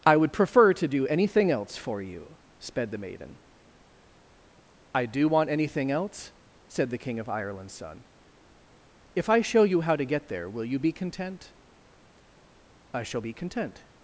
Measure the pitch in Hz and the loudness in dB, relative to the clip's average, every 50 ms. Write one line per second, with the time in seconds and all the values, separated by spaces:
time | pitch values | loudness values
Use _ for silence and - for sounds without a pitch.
0 | - 160 156 156 156 143 - - 202 - - 247 226 196 180 - 170 147 135 139 | 8 8 6 6 4 2 2 0 0 4 8 8 8 8 6 2 -2 -2 0 0
1 | 131 131 147 165 202 202 - 214 202 180 147 107 101 - - - - 131 110 101 | 0 0 2 2 0 2 2 2 4 4 2 0 -2 -8 -10 -10 -8 -6 -6 -6
2 | 98 95 90 85 76 - 82 _ _ _ _ _ - - - 135 120 107 110 104 | -6 -10 -12 -14 -16 -18 -20 _ _ _ _ _ -18 -8 -6 -6 -4 -4 -6 -8
3 | 98 92 92 90 73 65 - - _ - - _ _ - _ _ _ _ _ - | -8 -10 -12 -12 -14 -18 -18 -20 _ -20 -20 _ _ -20 _ _ _ _ _ -20
4 | _ - _ - _ _ - _ _ _ _ - _ _ _ _ _ - - 131 | _ -20 _ -20 _ _ -20 _ _ _ _ -20 _ _ _ _ _ -4 -2 -2
5 | 123 117 107 139 147 156 156 156 156 - 147 151 151 143 - 151 135 135 139 156 | -2 -2 0 0 2 4 4 2 2 2 0 -2 -2 -2 -2 -4 -2 0 -2 -2
6 | 190 208 - - - - - _ _ - _ - _ _ - - 139 123 120 120 | -4 -6 -10 -14 -18 -18 -20 _ _ -20 _ -20 _ _ -2 -2 -2 -2 -2 -8
7 | - 131 117 113 110 120 104 110 101 101 98 95 95 98 - - 90 80 78 - | -6 -6 -6 -6 -6 -6 -6 -6 -4 -6 -8 -10 -12 -16 -16 -14 -14 -16 -16 -18
8 | - _ _ _ _ _ _ _ _ _ _ _ _ _ _ _ _ _ _ _ | -20 _ _ _ _ _ _ _ _ _ _ _ _ _ _ _ _ _ _ _
9 | _ - _ 180 170 - 220 233 220 - - 226 214 202 185 170 160 165 160 147 | _ -6 _ -4 2 4 2 2 2 4 4 4 6 6 4 2 2 2 0 0
10 | 139 127 147 147 147 - 107 90 85 92 104 117 113 120 131 135 135 165 160 - | 0 -2 -2 -4 -2 -6 -8 -6 -6 -6 -6 -6 -4 -4 -4 0 0 -2 -2 -2
11 | 185 180 - - 185 185 190 180 - - - - _ _ _ _ _ _ - _ | -8 -8 -8 -8 -10 -10 -12 -14 -18 -20 -20 -20 _ _ _ _ _ _ -20 _
12 | _ _ _ _ _ _ _ - - _ _ - - - - - _ _ - 123 | _ _ _ _ _ _ _ -20 -20 _ _ -20 -20 -20 -20 -20 _ _ -8 -8
13 | 113 - - 120 107 113 113 - 180 180 - 240 196 117 - - - - - _ | -8 -6 -8 -6 -6 -8 -10 -8 -10 -8 -6 -6 -8 -8 -10 -16 -20 -20 -20 _